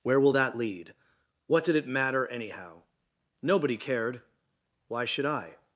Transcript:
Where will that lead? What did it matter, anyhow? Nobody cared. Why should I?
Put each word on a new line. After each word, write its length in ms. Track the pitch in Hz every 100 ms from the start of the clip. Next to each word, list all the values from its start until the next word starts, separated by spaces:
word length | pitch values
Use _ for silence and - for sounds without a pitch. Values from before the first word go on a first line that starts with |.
Where 160 | 123 135
will 140 | 139
that 260 | 135 131
lead? 380 | 117 117 90 85 - _ _ _ _ -
What 160 | 165
did 120 | 165
it 120 | 151 127
matter, 400 | 131 131 131 127
anyhow? 560 | 123 107 98 90 82 _ _ _ _ _ _
Nobody 340 | 143 196 143 113
cared. 440 | - 123 113 123 _ _ _ _ _ _ _
Why 180 | 117
should 200 | 117 -
I? 320 | 143 143 85 - _